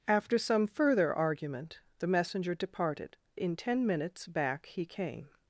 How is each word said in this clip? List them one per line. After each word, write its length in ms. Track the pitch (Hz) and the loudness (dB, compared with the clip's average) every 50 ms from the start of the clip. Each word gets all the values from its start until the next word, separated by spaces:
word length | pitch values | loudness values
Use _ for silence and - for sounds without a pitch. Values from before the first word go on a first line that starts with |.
| _ | _
After 300 | - 214 208 - - 240 | 2 2 2 2 2 0
some 300 | 226 - - 226 214 214 | 0 2 2 2 2 2
further 460 | 208 _ - 302 285 269 208 170 147 - | 0 _ 2 4 4 6 6 4 2 2
argument 680 | - 160 160 156 - 156 147 135 123 151 165 - - _ _ _ _ | 2 0 0 0 -2 -4 -6 -6 -8 -10 -12 -16 -20 _ _ _ _
the 80 | - | 0
messenger 480 | 175 185 175 175 - - 196 175 175 175 | 2 2 2 2 0 -4 -4 -2 -2 -2
departed, 640 | 170 196 185 - - 180 156 147 - 80 - - _ _ _ _ - | -4 -6 -8 -2 -2 -2 -2 -2 -4 -8 -12 -12 _ _ _ _ -4
in 180 | 190 175 170 | -2 -2 -2
ten 300 | - - 240 247 254 254 | -2 -2 -2 0 0 2
minutes 400 | 220 180 156 147 180 _ - - | 0 0 0 -2 -6 _ -12 -16
back 420 | - 165 165 147 131 135 151 - | -6 -4 -2 -2 0 -2 -4 -8
he 200 | - - 190 170 | -10 -8 -8 -8
came. 420 | - - - 190 151 117 117 135 143 _ _ _ | -8 -6 -6 -6 -6 -6 -10 -14 -16 _ _ _